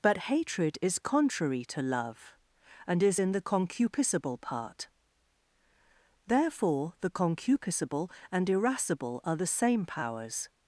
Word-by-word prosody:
But 210 +3 +3
hatred 175 - 0
is 185 0 +2
contrary 175 - +1
to 145 - -5
love, 120 -3 -4 0.5
and 180 +2 +2
is 200 -1 +5
in 190 0 +2
the 200 - 0
concupiscible 190 - 0
part. 115 -3 -7 1.4
Therefore 205 - +1
the 185 - -1
concupiscible 175 - 0 0.2
and 185 +1 0
irascible 190 - +1
are 165 -1 0
the 185 0 0
same 235 -5 +3
powers. 115 -6 -5
180 Hz, 120 wpm, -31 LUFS, 140-210 Hz, 1.4 s, is